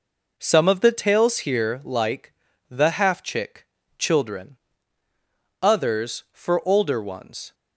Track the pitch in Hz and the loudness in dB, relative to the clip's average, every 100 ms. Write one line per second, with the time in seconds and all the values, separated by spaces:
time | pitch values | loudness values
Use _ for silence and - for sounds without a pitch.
0 | _ _ _ _ - 160 175 190 233 233 | _ _ _ _ 2 4 4 4 2 2
1 | 208 208 233 - 147 123 110 127 143 123 | 0 2 2 0 -4 -2 -2 -4 -6 -2
2 | 110 139 - _ _ _ _ 127 156 160 | -2 -4 -12 _ _ _ _ 0 0 2
3 | 196 175 - 117 101 - _ _ _ _ | 0 -2 -6 -6 -6 -12 _ _ _ _
4 | - 156 113 98 92 131 _ _ _ _ | 0 0 0 -10 -12 -20 _ _ _ _
5 | _ _ _ _ _ _ 190 214 131 110 | _ _ _ _ _ _ 0 2 0 -2
6 | 117 - _ _ - 175 180 202 170 120 | -6 -10 _ _ -2 -2 2 0 2 -4
7 | 101 92 - - - _ _ | -6 -12 -14 -18 -18 _ _